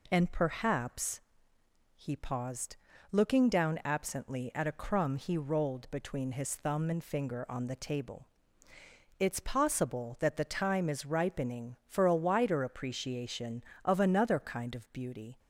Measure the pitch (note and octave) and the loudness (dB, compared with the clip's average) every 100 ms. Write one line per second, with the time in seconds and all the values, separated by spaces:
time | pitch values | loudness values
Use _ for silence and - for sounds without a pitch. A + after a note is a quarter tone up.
0 | - F3+ F3 - E3+ - A3+ D#3 A#2+ - | 2 4 4 2 0 2 0 2 -2 -6
1 | - - _ _ _ _ _ _ _ _ | -6 -6 _ _ _ _ _ _ _ _
2 | - C#3+ - B2+ B2 B2 - - _ - | -6 -6 -4 -4 -4 -8 -10 -12 _ -20
3 | - G3 G#3+ C4 B3 F#3+ D#3+ E3 C#3+ D3+ | -2 2 4 6 6 4 2 0 -2 -2
4 | - C3+ - C3 B2+ - D#3 - - G3+ | -2 -8 -6 -6 -4 -2 -2 -4 -2 2
5 | D3+ C3+ - F3 C#3 D#3 D3 C3 - C#3+ | 2 -2 -2 -2 0 0 0 -4 -8 -8
6 | - C#3+ C3 B2 C3+ - D3+ D3+ D#3+ E3 | -6 -4 -4 -4 -6 -4 -2 0 0 -2
7 | - D3 C#3 A#2+ B2+ B2 B2 C3 - D3 | -2 -4 -2 -6 -6 -4 -4 -6 -2 -4
8 | B2+ - - _ _ _ - - - - | -4 -12 -16 _ _ _ -20 -20 -20 -20
9 | _ _ F#3+ - - C4 D4 - C#3 B2 | _ _ 0 0 -2 2 2 2 0 -2
10 | A#2+ B2 D#3 - D3+ - G3 F#3+ E3+ C#3 | -6 0 0 0 -4 0 0 2 0 -2
11 | C#3 D#3+ F3+ - B2 A#2+ A#2 A#2+ _ - | -2 0 0 0 -4 -4 -10 -14 _ 4
12 | F#3 E3+ E3+ G#3 A#3+ D#3 B2+ - C3 A#2+ | 6 6 4 2 4 2 0 -4 -6 -4
13 | C3 B2 A#2+ - A#2 A#2 - - - F#3+ | -4 -4 -6 -6 -6 -8 -10 -6 0 4
14 | F#3+ F#3+ A#3 E3+ - A#2+ A#2+ B2 - B2+ | 6 6 4 2 0 -6 -6 -8 -10 -8
15 | B2 A2 A2 B2+ | -8 -8 -14 -16